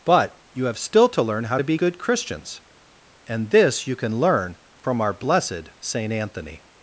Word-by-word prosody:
But - - +3
you 130 0 -4
have 120 -3 -3
still 220 - +5
to - - 0
learn 110 0 -2
how 125 +3 -1
to 140 - +1
be 160 +3 0
good 175 +2 +1
Christians. 240 +3 -3 0.7
And 115 -1 -5
this 175 - +5
you 130 - -3
can 115 -2 -4
learn 110 - +1 0.2
from 125 -3 -2
our 105 -2 0
blessed - - -1
Saint 110 -1 -4
Anthony. 95 -8 -7
120 Hz, 185 wpm, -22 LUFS, 110-165 Hz, 0.7 s, still